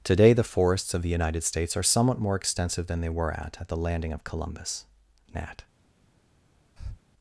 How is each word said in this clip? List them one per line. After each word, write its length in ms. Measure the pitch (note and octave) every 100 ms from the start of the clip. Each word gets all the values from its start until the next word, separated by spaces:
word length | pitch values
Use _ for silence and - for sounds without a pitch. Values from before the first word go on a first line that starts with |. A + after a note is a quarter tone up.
Today 300 | - F#2 A2
the 100 | A#2+
forests 520 | G#2+ - F2+ F#2+ -
of 80 | F2+
the 60 | F2
United 340 | E2+ D#2+ D#2+
States 340 | - D#2+ E2+ G2+
are 60 |
somewhat 360 | F#2 A#2 B2 A#2+
more 160 | G#2
extensive 520 | G2 - - F2+ - E2+
than 140 | E2+
they 80 | E2
were 220 | E2 D#2+
at 260 | D#2 D2+ -
at 60 | E2+
the 100 | E2
landing 360 | E2+ E2+ D#2+
of 100 | D2+
Columbus" 600 | - E2 D#2 D#2+ - - - _ _ _ _
(Nat. 300 | - E2 - - _ _ _ _ _ _ _ _ _ _ - - - _ _